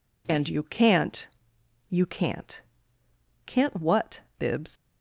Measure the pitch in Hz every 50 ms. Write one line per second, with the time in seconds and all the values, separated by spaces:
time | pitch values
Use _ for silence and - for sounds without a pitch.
0 | _ _ _ _ _ - 160 147 143 165 160 151 151 _ - - 226 226 196 160
1 | 147 - - - - - _ _ _ _ _ _ _ _ _ _ _ _ 185 175
2 | 180 180 - - 180 131 - - - - - - _ _ _ _ _ _ _ _
3 | _ _ _ _ _ _ _ _ _ - - 247 269 285 - 185 160 156 190 220
4 | - - - - - _ _ _ 127 120 123 131 160 - - - _ _ _ _